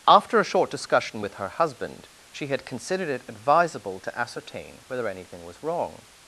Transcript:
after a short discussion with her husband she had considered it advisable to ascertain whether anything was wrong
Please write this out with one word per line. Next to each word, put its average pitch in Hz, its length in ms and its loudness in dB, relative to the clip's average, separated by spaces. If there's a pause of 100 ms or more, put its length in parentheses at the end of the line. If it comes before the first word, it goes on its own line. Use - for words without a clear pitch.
after 208 320 8
a 196 40 4
short 170 280 2
discussion 127 500 0
with 101 140 -6
her 98 160 -8
husband 98 580 -4 (240)
she - 160 -10
had 135 180 -4
considered 180 440 -6
it 127 180 -6
advisable 120 720 2
to - 180 -10
ascertain 98 720 -8
whether 123 220 -6
anything 92 340 -12
was 87 180 -16
wrong 147 440 -6 (220)